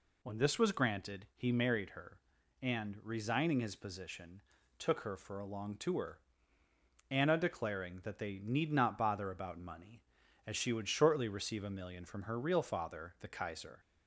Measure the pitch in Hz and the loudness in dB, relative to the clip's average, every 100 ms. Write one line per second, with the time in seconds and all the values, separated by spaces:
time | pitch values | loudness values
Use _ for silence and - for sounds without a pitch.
0 | _ _ - 107 147 - 220 - 123 101 | _ _ -8 2 2 6 2 4 2 2
1 | - 98 - _ 123 120 123 113 92 - | -6 -10 -12 _ 2 4 4 2 0 -10
2 | 87 - _ _ _ _ 131 117 104 101 | -16 -20 _ _ _ _ -2 -2 -4 -8
3 | 107 113 107 117 165 139 110 - 101 92 | -4 -4 2 2 4 2 0 -6 -10 -10
4 | 90 - 87 95 _ _ _ _ - - | -10 -12 -14 -18 _ _ _ _ 0 0
5 | 107 95 - 98 101 101 101 104 - 170 | -2 -8 -8 -8 -6 -6 -6 -4 0 0
6 | 85 82 _ _ _ _ _ _ _ _ | -2 -8 _ _ _ _ _ _ _ _
7 | _ 135 143 160 170 - 110 101 90 90 | _ 2 4 4 2 0 -2 0 -4 -6
8 | 104 98 104 95 104 135 160 147 120 104 | -8 -4 -4 -4 0 0 4 4 4 4
9 | 110 104 98 90 92 85 87 82 95 117 | 2 2 -4 -4 -6 -6 -10 -10 -12 -20
10 | _ _ _ _ - 107 127 113 101 - | _ _ _ _ -6 -2 0 0 0 6
11 | 151 151 117 98 - 110 101 95 90 90 | 6 6 0 -2 -4 -4 -4 -6 -6 -10
12 | 87 101 98 117 147 180 - 98 82 82 | -10 -8 -4 -4 2 2 2 -2 -2 -6
13 | 82 _ 98 - 90 80 78 58 _ _ | -12 _ -12 -4 -4 -4 -12 -16 _ _